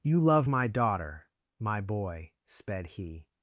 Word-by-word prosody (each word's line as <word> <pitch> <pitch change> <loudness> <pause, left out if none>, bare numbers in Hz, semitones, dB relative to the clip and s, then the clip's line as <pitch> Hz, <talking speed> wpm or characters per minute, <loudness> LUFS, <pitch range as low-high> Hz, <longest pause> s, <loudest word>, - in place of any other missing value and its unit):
"'You 160 +3 +4
love 155 -4 +6
my 130 -2 +3
daughter, 95 -10 -1 0.3
my 105 -1 -2
boy,' 95 -6 -6
sped 95 -4 -6
he. 80 -5 -13
105 Hz, 140 wpm, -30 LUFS, 85-125 Hz, 0.3 s, love